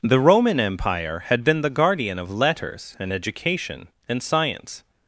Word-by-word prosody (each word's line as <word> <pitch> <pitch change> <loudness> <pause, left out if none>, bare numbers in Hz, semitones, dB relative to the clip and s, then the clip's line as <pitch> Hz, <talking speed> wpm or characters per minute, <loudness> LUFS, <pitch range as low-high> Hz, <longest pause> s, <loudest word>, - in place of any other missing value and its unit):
The 130 +3 +4
Roman 215 - +5
Empire 85 -4 -2
had 120 -1 +1
been 155 +3 +3
the 150 - 0
guardian 150 - +1
of 90 +1 -9
letters 140 +10 -2
and 95 0 -6
education 110 - -4 0.2
and 120 +1 -4
science. 160 -3 -2
125 Hz, 155 wpm, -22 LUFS, 95-160 Hz, 0.2 s, Roman